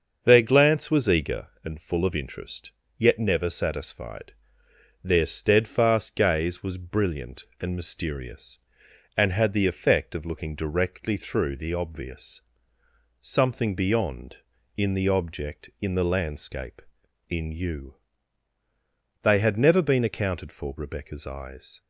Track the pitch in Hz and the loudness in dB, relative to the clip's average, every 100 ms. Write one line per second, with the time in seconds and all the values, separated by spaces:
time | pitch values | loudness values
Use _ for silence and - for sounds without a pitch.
0 | _ _ - 123 117 135 147 156 - 156 | _ _ 8 8 8 6 6 2 0 2
1 | 110 87 73 58 - _ 80 78 - 85 | 4 2 2 -6 -8 _ -10 -10 -4 0
2 | 90 82 65 - - - - _ _ _ | 0 -2 -6 -12 -12 -12 -14 _ _ _
3 | 113 - 107 85 87 - 82 76 - - | 2 2 0 0 0 -2 -4 -4 -8 -10
4 | 58 53 - _ _ _ _ _ _ _ | -12 -12 -16 _ _ _ _ _ _ _
5 | 92 85 78 - - 107 113 - 113 113 | 2 4 4 0 4 4 4 2 4 2
6 | - - 98 80 85 - 98 92 87 104 | -2 0 2 2 0 -4 -8 -8 -4 0
7 | 98 73 62 67 - _ 90 90 85 - | 0 -2 -8 -14 -18 _ -6 -4 -4 -4
8 | 80 69 62 57 - - _ _ - - | -4 -4 -8 -12 -16 -18 _ _ -20 -20
9 | _ - 104 92 110 104 92 - - 87 | _ 0 0 2 2 4 2 2 2 2
10 | - 82 82 80 80 76 78 85 90 - | 2 -8 -6 -6 -6 -4 -2 0 0 -2
11 | - 208 - 113 78 67 80 87 85 80 | -4 -4 -2 -2 -2 -4 -4 -4 -4 -8
12 | 62 64 - - _ _ _ _ _ _ | -12 -12 -14 -16 _ _ _ _ _ _
13 | _ _ - - 131 - 113 95 95 113 | _ _ -4 0 0 0 -2 0 2 2
14 | 85 62 64 - _ _ _ - 101 95 | 0 -6 -14 -18 _ _ _ -2 0 2
15 | 95 95 82 - 76 - - _ 98 90 | 2 2 0 -6 -8 -10 -20 _ -2 0
16 | 87 92 80 73 - 67 64 - - _ | 0 0 -2 -6 -8 -8 -10 -14 -20 _
17 | _ _ _ 85 80 80 90 76 67 _ | _ _ _ -4 -4 -4 -6 -6 -10 _
18 | _ _ _ _ _ _ _ _ _ _ | _ _ _ _ _ _ _ _ _ _
19 | _ _ 113 101 110 101 143 180 147 131 | _ _ 2 4 2 4 4 4 2 0
20 | 117 - 101 87 78 - 71 69 71 73 | 0 -2 -2 -2 -8 -8 -8 -8 -8 -8
21 | - 71 69 67 67 65 - - | -10 -12 -10 -10 -12 -14 -16 -16